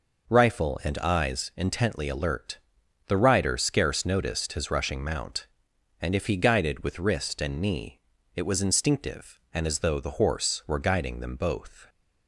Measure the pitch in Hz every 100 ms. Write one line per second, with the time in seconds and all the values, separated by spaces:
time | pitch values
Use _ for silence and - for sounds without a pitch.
0 | _ _ _ 117 120 - 76 65 76 73
1 | 82 87 69 65 - - 92 - 117 -
2 | 71 67 87 65 - - _ _ _ _
3 | - 98 127 117 69 64 - - 80 -
4 | 87 95 67 - - - 73 73 - 67
5 | 71 76 50 - - _ _ _ _ _
6 | 82 98 - 95 120 113 78 69 - -
7 | 95 80 - - 76 69 101 78 55 _
8 | _ _ _ - 87 92 98 - 151 143
9 | - 80 - - _ 82 80 76 85 73
10 | 73 - 98 60 - - - 73 95 92
11 | 65 60 62 64 87 69 - - - _
12 | _ _